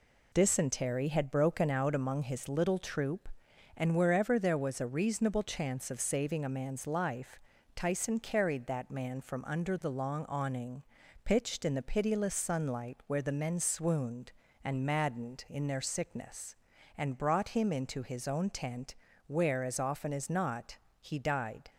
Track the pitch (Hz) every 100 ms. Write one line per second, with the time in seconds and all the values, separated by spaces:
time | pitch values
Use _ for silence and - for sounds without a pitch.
0 | _ _ _ 170 196 - 143 - 127 127
1 | 143 151 139 143 156 - 156 131 139 147
2 | 131 139 127 131 - 143 175 190 - -
3 | 139 175 - - - - - - 165 165
4 | 175 175 214 240 185 156 139 131 120 139
5 | 214 208 226 202 - - 143 127 - 127
6 | - 139 143 160 139 135 131 135 147 160
7 | 175 123 127 - - - _ - 175 -
8 | - 220 - 220 185 139 123 127 - 139
9 | 127 131 - 131 - 151 175 185 156 131
10 | 135 147 - 143 135 127 120 127 - -
11 | - - - 214 - - 165 135 - 214
12 | 214 214 202 - - 165 151 120 120 131
13 | - 143 139 143 156 175 - - 160 160
14 | 123 120 127 - _ _ 127 131 139 151
15 | 151 117 117 131 - 143 143 135 - -
16 | 170 - - - - - _ - - -
17 | 143 127 151 170 214 226 214 143 131 139
18 | 120 123 139 143 196 - 127 123 127 -
19 | - - - 147 170 131 127 127 135 139
20 | 151 139 - 170 165 117 - - _ _
21 | - 147 147 139 113 - -